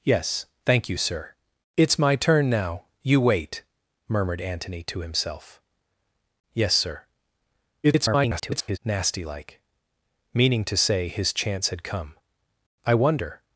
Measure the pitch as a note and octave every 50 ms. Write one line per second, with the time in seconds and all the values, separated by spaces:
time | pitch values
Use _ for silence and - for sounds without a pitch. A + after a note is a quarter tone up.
0 | _ D3 A#2 F#2 F2 - - - - _ _ _ _ - B2+ A#2+ - - F#2 -
1 | - - F2 D#2 D#2 - _ _ _ _ _ _ _ _ _ - D#3+ D#3 - -
2 | D3+ C#3 C#3 C3 - - D#3+ D3+ C#3+ C3 A#2+ G#2+ F#2+ F2 E2+ F2 _ _ _ _
3 | _ B2+ C#3 C#3 B2 A#2+ G#2+ F2 D#2 - - - _ _ _ _ _ _ _ _
4 | _ - A2 G#2 G2 F2+ F2 E2+ F2+ F#2 F2+ E2 - - F2+ E2+ E2+ - - F#2+
5 | E2 E2 E2 - - E2+ D2+ - - - - _ _ _ _ _ _ _ _ _
6 | _ _ _ _ _ _ _ _ _ _ _ A#2 G#2+ F#2 - - - F2 D2+ -
7 | - _ _ _ _ _ _ _ _ _ _ _ _ _ _ _ - D3+ C#3+ D#3
8 | - - C#3+ C#3 C#3 A#2+ - - - - - - - - G2 - _ A2 G#2 G2
9 | F2+ - - F#2+ E2+ D#2 D2 D2 D2 - - _ _ _ _ _ _ _ _ _
10 | _ _ _ _ _ _ - A#2 B2+ C3 B2+ A2+ G2+ - G#2 - - - G#2+ F#2
11 | F2+ E2+ - - F#2+ - - - - G#2+ G2 F#2 - - - F2 - - - F#2
12 | D#2+ D2+ - _ _ _ _ _ _ _ _ _ _ _ _ _ _ A#2 A#2+ A2+
13 | B2 D3+ D#3+ C3 F2 D2 - - _ _ _